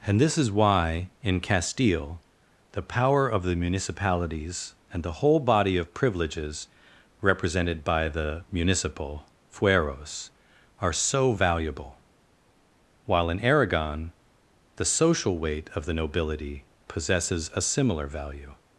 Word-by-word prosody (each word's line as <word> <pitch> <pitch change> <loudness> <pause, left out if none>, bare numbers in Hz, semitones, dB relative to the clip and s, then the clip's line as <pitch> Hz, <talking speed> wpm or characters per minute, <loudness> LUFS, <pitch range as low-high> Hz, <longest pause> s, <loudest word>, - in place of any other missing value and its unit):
And 100 0 +3
this 155 +2 +4
is 135 -9 +2
why 95 -4 +2
in 90 -2 0
Castile 85 - 0 0.5
the - - -6
power 135 +2 +2
of 105 -5 -1
the 90 -1 -1
municipalities 85 -2 -3 0.2
and 85 - -6
the 85 0 -6
whole 150 - +4
body 105 - +3
of 85 -1 -4
privileges 80 - -3 0.5
represented 85 -4 +1
by 80 +1 +1
the 80 +2 -5
municipal" 85 -5 -2 0.2
fueros" 75 -8 0 0.5
are - - 0
so 130 -2 +3
valuable, 85 - -1 1.0
while 85 -1 +2
in 85 +3 -3
Aragon 85 - +2 0.6
the - - -3
social 160 - +3
weight 80 -1 -5
of - - -5
the 85 - -4
nobility 75 -3 -4 0.2
possesses 85 -2 -1
a - - -1
similar 100 - +1
value. 70 0 -11
85 Hz, 120 wpm, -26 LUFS, 80-100 Hz, 1.0 s, this